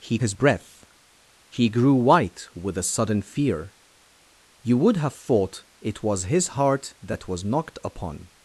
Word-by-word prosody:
He 115 - -1
his 115 -5 0
breath; 100 - 0 0.6
he 120 -2 +2
grew 125 +5 +5
white 125 - +4
with 95 +2 -7
a 95 - -3
sudden 105 +2 +1
fear; 110 -1 -3 0.9
you 120 +1 +3
would 215 - +4
have 150 -5 -2
thought 95 -2 -1 0.2
it 110 0 -7
was 100 -4 -1
his 180 - +2
heart 140 -1 0
that - - -8
was 90 0 -6
knocked 150 +10 -3
upon. - - -10
115 Hz, 155 wpm, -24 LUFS, 100-140 Hz, 0.9 s, grew